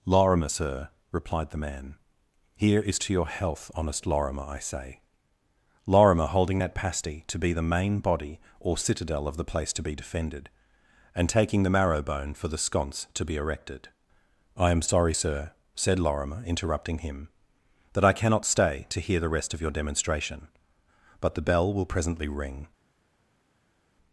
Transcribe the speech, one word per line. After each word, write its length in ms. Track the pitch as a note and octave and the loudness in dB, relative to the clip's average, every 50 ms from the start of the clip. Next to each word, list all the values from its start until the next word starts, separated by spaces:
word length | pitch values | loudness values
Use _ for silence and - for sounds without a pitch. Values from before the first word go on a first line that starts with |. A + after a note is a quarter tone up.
| _ | _
"Lorimer, 460 | F#2 F#2 F#2+ F#2+ F#2+ F#2 E2+ D#2 | 6 6 6 8 8 6 4 2
sir," 440 | C#2+ - - E2 C#2+ C#2 C2 C#2 - _ _ _ _ | 0 -4 -4 -4 -4 -4 -6 -10 -12 _ _ _ _
replied 400 | - E2 - - F2+ E2 D#2 C#2+ | -6 -6 -4 -2 -4 -4 -4 -4
the 60 | - | -6
man. 400 | D#2 D2+ D2 C#2 C2+ C2+ C#2 D2 _ _ _ _ _ _ _ _ _ _ _ _ | -8 -6 -6 -8 -10 -12 -14 -16 _ _ _ _ _ _ _ _ _ _ _ _
"Here 260 | - G#2 G#2+ G2+ G#2+ | 0 2 4 4 4
is 200 | G#2 G#2 F2+ - | 2 0 -4 -4
to 120 | - - | -2 0
your 140 | G2 F2+ E2 | 0 0 0
health, 420 | D#2 - - G2+ E2+ D2 - - - - | -2 -4 -4 -4 -4 -4 -6 -12 -10 -6
honest 320 | D#2+ D#2+ D2+ C#2+ - - | -4 -4 -4 -4 -4 -2
Lorimer. 380 | F#2 D2+ D2 C#2+ C2+ C#2 C#2+ C#2 | 0 0 0 0 -2 -4 -8 -8
I 160 | C#2+ C#2 C2+ | -10 -10 -10
say, 400 | - - - C#2 C2 C2 B1+ _ _ _ _ _ _ _ _ _ _ _ _ _ _ _ _ _ _ | -10 -8 -10 -10 -10 -12 -16 _ _ _ _ _ _ _ _ _ _ _ _ _ _ _ _ _ _
Lorimer 400 | - F#2+ G2 G#2+ G2+ F2+ E2 D#2+ | 4 8 8 10 10 8 6 2
holding 340 | D2 F2 F#2+ F#2 F2 F#2+ F#2+ | 2 2 2 2 2 2 0
that 160 | F#2 F2+ - | -2 -2 -4
pasty 480 | - - F#2 - - - E2 D2+ D#2 - | -4 -4 -4 -4 -4 -6 -6 -10 -10 -12
to 120 | - - F2 | -8 -6 -2
be 140 | E2 F2 E2+ | 0 0 0
the 100 | E2 E2 | 0 0
main 380 | E2+ E2+ F2 F#2+ G2+ G#2 G2+ | 0 2 0 2 0 -2 0
body 380 | - G2 E2+ D#2 D2+ D2 D#2+ - _ - _ _ | 0 0 0 0 -2 -10 -12 -16 _ -20 _ _
or 180 | - F2+ E2 | -2 -2 -2
citadel 500 | - - - A2 - F2+ D#2 D#2 D2 D2 | 0 0 -2 -2 -2 -2 -4 -4 -2 -2
of 100 | D2 C#2+ | -4 -4
the 80 | D#2+ D2+ | -4 -6
place 280 | - - E2 D#2 - - | -4 -4 -4 -4 -4 -6
to 100 | - D#2 | -4 -4
be 120 | D#2+ D2 | -6 -6
defended, 560 | C#2 - - - E2+ E2 D2+ D2 C#2+ C#2 - _ _ _ _ _ _ _ _ _ _ _ _ _ | -6 -10 -8 -6 -4 -4 -4 -6 -10 -16 -18 _ _ _ _ _ _ _ _ _ _ _ _ _
and 120 | F2+ F2+ E2+ | 0 0 4
taking 340 | - A2+ G#2+ - - G2+ G2 | 4 4 4 4 4 2 4
the 80 | F#2 | 4
marrow 320 | F#2+ G2 F#2+ F2+ D#2+ D2+ C#2+ | 4 4 4 4 2 0 0
bone 320 | C2 D2+ C#2+ C#2 D2 D2 | -2 -4 -4 -6 -8 -8
for 120 | - - | -8 -6
the 120 | D#2+ D#2+ D2+ | -6 -4 -4
sconce 480 | - - - F2 C#2 C#2 - - - _ _ | -4 -2 -2 -2 -2 -2 -6 -12 -14 _ _
to 100 | - D2+ | -6 -4
be 120 | D#2+ D#2+ | -4 -4
erected" 520 | D2 D2 D#2 D2+ - _ - C#2 B1+ - - _ _ _ _ _ _ _ _ _ _ _ _ _ | -2 -2 -4 -4 -6 _ -14 -14 -14 -16 -20 _ _ _ _ _ _ _ _ _ _ _ _ _
"I 120 | - F2+ F2 | 0 2 4
am 140 | F2 E2+ D#2+ | 4 2 2
sorry, 320 | - G2+ F2+ F2 E2 D#2 | 4 4 4 4 4 2
sir," 400 | - - E2 C#2+ C#2+ C#2+ C#2+ _ _ _ _ _ | 0 -2 -2 -2 -2 -6 -10 _ _ _ _ _
said 240 | - - G2+ F#2+ F#2 | -2 0 2 2 2
Lorimer, 440 | F2 D2+ D2 C#2+ C#2+ C#2 D2 A2 B2 | 2 0 0 0 -4 -6 -8 -8 -4
interrupting 560 | E2+ F2 E2+ F#2 E2 D#2 D2 - - E2 D2 | -4 -4 -2 0 -2 -2 -2 -2 -6 -6 -4
him, 300 | - D2+ C2+ C#2 D2+ - _ _ _ _ _ _ _ _ _ _ _ _ _ | -6 -8 -10 -10 -14 -18 _ _ _ _ _ _ _ _ _ _ _ _ _
"that 100 | G2+ F#2+ | 6 6
I 80 | G2 | 6
cannot 340 | F2+ - A2 A2+ A2 G#2+ - | 6 6 2 2 2 2 2
stay 420 | - - - G2 E2 C#2 C#2 - - | 0 2 4 4 2 2 -4 -8 -8
to 120 | - F#2+ | -8 -6
hear 200 | E2 - F#2+ E2+ | -2 0 0 0
the 80 | E2 D#2+ | 2 0
rest 240 | D#2+ D2+ - - - | -2 -2 -2 -4 -8
of 80 | D2+ | -4
your 100 | E2 D2+ | -4 -4
demonstration; 760 | C#2+ D#2 D2 D2 D2 - - - D#2 D2 - - C#2+ C#2 C#2+ - _ _ _ _ _ _ _ _ _ _ _ _ - - | -2 -2 -4 -2 -4 -4 -2 -2 -2 -2 -2 -8 -10 -14 -16 -20 _ _ _ _ _ _ _ _ _ _ _ _ -12 -4
but 140 | - F2+ - | -4 -2 -2
the 120 | F2 D#2 | -2 0
bell 260 | E2+ F2 E2+ F2 G2+ G2+ | 2 2 4 2 2 0
will 120 | G2+ F#2 | 0 -2
presently 420 | - - F#2 D#2+ E2 E2 D#2+ D#2 | -2 -2 -2 -2 -2 -2 -4 -4
ring. 400 | D2 C#2+ C#2+ C#2+ C#2 C2 C#2 C#2+ - _ _ _ _ _ _ _ _ _ _ _ _ _ _ _ _ _ _ _ _ _ _ _ _ _ _ _ _ | -6 -4 -6 -8 -8 -10 -12 -14 -16 _ _ _ _ _ _ _ _ _ _ _ _ _ _ _ _ _ _ _ _ _ _ _ _ _ _ _ _